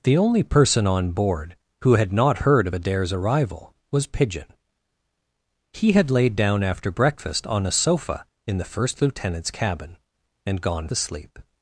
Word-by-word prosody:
The 130 +3 +4
only 215 +3 +4
person 135 - +4
on 95 -1 0
board 90 -3 -3 0.3
who 125 -2 +6
had 110 -4 +1
not 120 +8 +3
heard 140 -8 +4
of 90 - -4
Adair's 95 0 -2
arrival 115 +9 -2 0.2
was 140 0 0
Pigeon. 110 -14 -3 1.3
He 220 -1 +2
had 200 -9 +4
laid 125 -4 +2
down 100 -2 +1
after 95 +1 -3
breakfast 85 - -1
on 105 -4 -2
a - - -3
sofa 165 - +1 0.2
in 100 -4 -3
the 85 - -5
first 120 +8 -4
lieutenant's 95 - -2
cabin, 85 +3 -5 0.5
and 95 -2 -3
gone 80 -2 -4
asleep. - - -5
105 Hz, 160 wpm, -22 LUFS, 90-140 Hz, 1.3 s, who